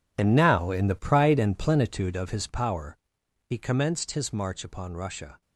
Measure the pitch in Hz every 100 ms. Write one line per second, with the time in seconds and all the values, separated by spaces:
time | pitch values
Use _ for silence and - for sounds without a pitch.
0 | _ - 104 127 165 101 90 92 98 92
1 | - 139 147 143 104 98 - 156 117 -
2 | 92 90 92 110 - - 120 87 73 -
3 | _ _ _ _ _ 120 - 127 147 165
4 | - 151 127 107 95 90 90 - 90 85
5 | 92 - 76 - _